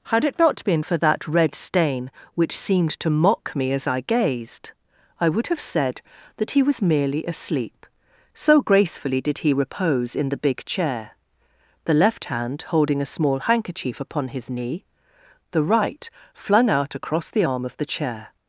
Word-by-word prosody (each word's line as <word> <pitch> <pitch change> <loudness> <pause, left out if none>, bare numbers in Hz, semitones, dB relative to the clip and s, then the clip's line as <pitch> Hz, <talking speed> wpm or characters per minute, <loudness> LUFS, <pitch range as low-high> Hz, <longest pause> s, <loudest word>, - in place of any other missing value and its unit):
Had 225 +4 +2
it 295 - -2
not 330 -3 +3
been 165 -7 +1
for 165 +3 -1
that 155 -1 +1
red 160 -1 +2
stain 135 -8 +1 0.2
which 170 -1 +1
seemed 180 -5 +3
to 165 - 0
mock 170 +8 +2
me 135 -2 -1
as 135 0 -1
I 130 0 -1
gazed, 135 - -2 0.5
I 170 - +3
would 220 +9 0
have 345 -3 -1
said 135 -6 0 0.4
that 215 - -2
he 280 - +5
was 280 -1 +1
merely 150 -5 +1
asleep, 170 - -2 0.5
so 300 -1 +5
gracefully 175 - +2
did 145 +1 -3
he 150 - +2
repose 135 -2 -1
in 140 -2 -1
the 140 - -3
big 140 -4 -1
chair, 130 - -3 0.7
the 160 - +1
left 210 +9 +3
hand 120 +5 -4
holding 150 -4 +1
a - - -2
small 140 -1 +2
handkerchief 185 - -1
upon 140 0 -4
his 125 -1 -8
knee, 125 - -6 0.7
the 160 -4 +2
right 230 - 0 0.2
flung 220 - +3
out 140 -4 0
across 160 +4 -2
the 210 -4 +1
arm 130 -8 -1
of 125 - -8
the 150 - -3
chair. 125 -6 -5
155 Hz, 175 wpm, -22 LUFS, 135-195 Hz, 0.7 s, he